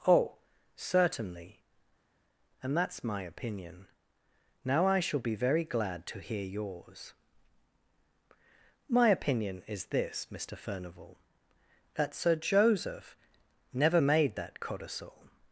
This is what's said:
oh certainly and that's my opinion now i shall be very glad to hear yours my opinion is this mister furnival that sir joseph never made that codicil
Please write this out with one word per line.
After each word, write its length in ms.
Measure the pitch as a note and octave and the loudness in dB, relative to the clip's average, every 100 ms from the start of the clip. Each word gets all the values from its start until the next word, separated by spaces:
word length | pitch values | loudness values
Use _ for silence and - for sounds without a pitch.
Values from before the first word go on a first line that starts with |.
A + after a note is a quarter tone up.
| - | 6
oh 320 | E3+ - - _ _ _ | 6 4 -6 _ _ _
certainly 840 | - - F3+ F3 - G2+ E2+ F2 - _ _ _ _ _ _ _ _ _ _ | -14 0 2 2 0 -6 -8 -14 -18 _ _ _ _ _ _ _ _ _ _
and 160 | C3 D3+ | -2 0
that's 240 | F3+ - | 0 -4
my 220 | A#2 G2+ | -4 -4
opinion 640 | F2+ - A#2+ G2+ F2 F2+ G2 _ _ _ _ _ _ _ | -4 -6 -6 -6 -10 -14 -20 _ _ _ _ _ _ _
now 220 | C3 C#3 F#3+ | -2 2 2
i 140 | F#3+ | 2
shall 180 | - C#3 | 0 -2
be 160 | A#2+ | -2
very 300 | G#2 B2 D#3+ | 0 2 2
glad 420 | E3 A#2 G2+ F2 - | 0 -2 -2 -4 -8
to 160 | G2+ | -12
hear 220 | - G#2+ | -6 -4
yours 720 | F#2+ G2+ G#2 F2 - F#2 - _ _ _ _ _ _ _ _ _ _ _ _ _ _ _ _ _ - | -4 -4 -6 -8 -14 -18 -18 _ _ _ _ _ _ _ _ _ _ _ _ _ _ _ _ _ 0
my 200 | B3 A#3 | 4 6
opinion 560 | F#3+ - A#2+ G#2 F#2 - | 4 2 0 0 -6 -8
is 200 | G2+ - | -8 -2
this 440 | C3+ F2 - - | -2 -2 -6 -10
mister 240 | G2+ - | -10 -10
furnival 640 | - - G2 F2+ F2+ F2 - _ _ _ _ _ _ _ | -10 -6 -6 -8 -12 -18 -20 _ _ _ _ _ _ _
that 200 | - C#3+ | -4 -4
sir 220 | - E3+ D#3+ | 0 2 2
joseph 800 | - G3 A3+ G3+ G2 E2+ - - _ _ _ _ _ | 4 4 6 4 -2 -8 -14 -20 _ _ _ _ _
never 280 | B2+ D#3 E3+ | 0 4 4
made 380 | C#3+ D#3 C#3+ G2+ | 4 4 2 0
that 240 | F2 - | -8 -8
codicil 680 | - F#2+ E2+ - F#2 - - _ _ | -8 -8 -8 -10 -12 -18 -20 _ _